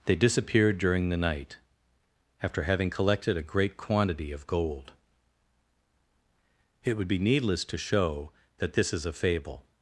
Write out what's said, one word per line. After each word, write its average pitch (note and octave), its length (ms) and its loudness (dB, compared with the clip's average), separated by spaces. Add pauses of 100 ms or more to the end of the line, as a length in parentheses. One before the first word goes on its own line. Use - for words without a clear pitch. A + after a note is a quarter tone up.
They G2 100 4
disappeared G#2+ 640 2
during F2+ 300 2
the F2 80 0
night, D#2+ 400 -4 (840)
after F2+ 220 -4
having F#2 260 0
collected G2+ 480 0
a D#2+ 60 -4
great G2 340 0
quantity F2 560 0
of D2 160 -12
gold. D#2 460 -4 (1900)
It A#2 120 0
would F#2+ 140 -2
be F#2+ 100 2
needless G#2+ 460 2
to - 140 -8
show D#2 520 0 (280)
that - 160 -4
this G#2 180 2
is D#2+ 120 -4
a E2 80 -4
fable. D#2+ 560 -2 (140)